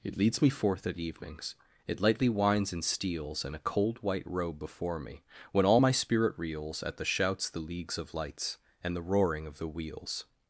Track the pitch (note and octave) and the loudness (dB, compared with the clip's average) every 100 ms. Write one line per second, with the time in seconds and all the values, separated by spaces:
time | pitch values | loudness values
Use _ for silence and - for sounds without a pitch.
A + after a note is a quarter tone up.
0 | G#2 - G#2+ - C#3+ C#3 G#2 F#2 F#2+ E2+ | -6 2 2 4 2 4 0 0 -4 -4
1 | E2 - - D#2 - - _ _ - F2 | -6 -8 -14 -12 -12 -14 _ _ -8 2
2 | G2+ A2 B2+ G#2 G2+ G#2 G2 F2 - - | 2 4 2 4 4 4 0 -2 -4 -2
3 | F#2+ E2 D2 D2+ C#2 D2+ - - G#2+ A#2 | -2 -2 -4 -6 -6 -6 -2 2 0 0
4 | G2+ F#2 - F2+ E2+ D2+ D2+ - F2 E2 | -2 -4 -2 -2 -2 -4 -10 -6 -4 -4
5 | B1 D#2+ _ - - G2 F#2+ A#2 C3+ C3 | -8 -14 _ -20 0 4 8 8 8 4
6 | - A2+ A2+ - E2 D2+ D#2 D#2 - - | 2 2 2 0 -6 -4 -6 -6 -8 -4
7 | - - F#2+ G2 - E2+ D#2+ F2 E2 - | -4 0 0 0 -6 -6 -6 -6 -6 -8
8 | D#2 D#2+ D2+ - - - _ _ F2 F2 | -6 -6 -6 -8 -10 -10 _ _ -4 -4
9 | E2+ G2 F#2 D#2 D#2 C#2+ E2 D#2 D#2 - | 0 2 4 0 -6 -8 -8 -6 -6 -8
10 | - - - _ | -8 -10 -12 _